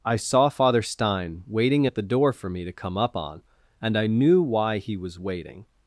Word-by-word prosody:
I 115 Hz, +1 st, 0 dB
saw 130 Hz, +5 st, +3 dB
Father 130 Hz, -4 st, +3 dB
Stein 95 Hz, -7 st, -3 dB
waiting 125 Hz, +6 st, +2 dB
at 130 Hz, -, 0 dB
the 110 Hz, -, -2 dB
door 130 Hz, +7 st, +2 dB
for 100 Hz, -4 st, -11 dB
me 90 Hz, -1 st, -8 dB
to 90 Hz, -, -9 dB
come 90 Hz, +1 st, -9 dB
up; 120 Hz, +2 st, -1 dB
on 75 Hz, -4 st, -8 dB, 0.4 s
and 110 Hz, -1 st, 0 dB
I 105 Hz, -, +1 dB
knew 140 Hz, +12 st, +5 dB
why 110 Hz, -6 st, 0 dB
he 105 Hz, +1 st, -7 dB
was 90 Hz, -2 st, -11 dB
waiting. 90 Hz, -3 st, -9 dB
110 Hz, 215 wpm, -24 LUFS, 95-125 Hz, 0.4 s, knew